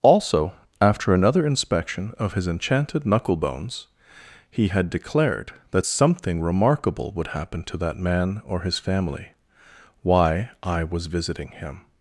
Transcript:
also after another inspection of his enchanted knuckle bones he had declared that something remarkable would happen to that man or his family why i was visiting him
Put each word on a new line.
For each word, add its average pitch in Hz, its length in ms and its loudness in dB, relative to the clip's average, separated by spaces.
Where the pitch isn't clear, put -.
also 92 520 4
after 104 340 4
another 120 320 4
inspection 104 720 -2
of 104 160 -2
his 92 140 -2
enchanted 135 580 -2
knuckle 101 300 2
bones 78 520 -6
he 107 200 0
had 90 220 0
declared 120 640 -2
that 95 160 0
something 139 560 0
remarkable 95 720 0
would 82 160 -6
happen - 340 -8
to - 160 -10
that 82 200 -4
man 90 460 0
or 87 160 -6
his 87 180 -4
family 95 520 -4
why 90 480 2
i 85 220 -2
was 85 220 -6
visiting 80 420 -6
him - 380 -14